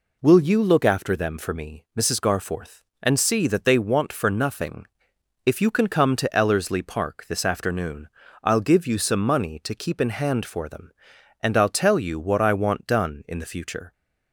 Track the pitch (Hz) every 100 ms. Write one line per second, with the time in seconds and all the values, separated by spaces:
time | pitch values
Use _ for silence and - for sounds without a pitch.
0 | _ _ 135 180 151 214 202 160 117 95
1 | - 90 82 80 - 85 76 78 _ -
2 | 110 120 107 98 - - - - _ _
3 | 123 139 - 226 143 98 - 127 101 135
4 | 143 - 110 101 139 - 78 76 - _
5 | _ _ _ _ - - 214 - 220 -
6 | 135 131 - - 107 104 87 95 87 -
7 | 78 - - 85 98 87 92 90 85 73
8 | 80 _ - - 104 113 107 175 175 107
9 | - 104 107 147 87 78 - 110 - 165
10 | 123 107 143 127 - - 78 78 87 _
11 | - - _ _ 113 110 104 - 190 202
12 | 90 78 87 101 110 98 104 101 - 120
13 | 85 73 - 85 80 87 78 - 87 _
14 | _ _ _